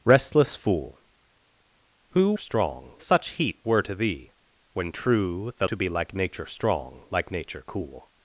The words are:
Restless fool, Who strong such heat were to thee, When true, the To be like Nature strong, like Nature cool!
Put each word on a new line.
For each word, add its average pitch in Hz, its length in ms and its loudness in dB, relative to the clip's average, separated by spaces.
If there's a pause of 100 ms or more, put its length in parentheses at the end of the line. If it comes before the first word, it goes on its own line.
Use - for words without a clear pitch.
Restless 135 520 4
fool, 80 420 -2 (1120)
Who 190 260 4
strong 71 680 -4
such - 300 0
heat - 340 -2
were 110 160 4
to 101 100 -6
thee, 92 380 -4 (420)
When 87 200 -4
true, 104 680 0
the 95 80 0
To 98 120 -2
be 92 100 0
like 85 260 -4
Nature 92 320 -4
strong, 67 640 -4
like 90 220 -2
Nature 82 340 -8
cool! 71 460 -10 (140)